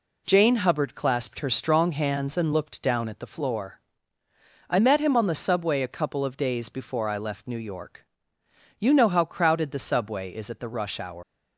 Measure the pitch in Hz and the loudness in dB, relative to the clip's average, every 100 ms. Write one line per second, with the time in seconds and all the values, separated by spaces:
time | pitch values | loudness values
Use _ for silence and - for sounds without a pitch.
0 | _ _ - 196 220 240 185 147 143 - | _ _ 2 4 6 4 2 0 -2 -2
1 | 139 120 - - 139 - - 156 175 147 | 0 0 -4 -6 -4 -2 2 2 2 0
2 | 143 143 139 175 160 151 147 - 131 120 | -2 -2 -2 -2 0 0 -2 -4 -2 0
3 | 113 107 117 - 139 113 98 - _ _ | -4 -8 -12 -6 -2 -2 -6 -12 _ _
4 | _ _ _ _ _ _ _ 180 233 294 | _ _ _ _ _ _ _ 2 4 4
5 | 294 247 208 151 - 180 165 143 127 - | 4 2 2 0 0 0 2 0 -2 -2
6 | 151 143 139 127 135 123 113 135 - 123 | -4 -2 -4 -2 -2 -2 -4 -10 -6 -2
7 | 107 104 107 101 - 117 107 92 87 - | -2 -2 -4 -8 -8 -8 -6 -10 -12 -18
8 | _ _ _ _ _ _ _ _ 226 294 | _ _ _ _ _ _ _ _ 2 4
9 | 220 175 165 - 170 160 147 135 - 135 | 6 4 0 2 2 2 -2 -4 0 -2
10 | 107 101 95 98 104 113 117 117 104 - | 0 -6 -6 -8 -8 -8 -8 -6 -6 -6
11 | 92 85 - _ _ | -8 -12 -18 _ _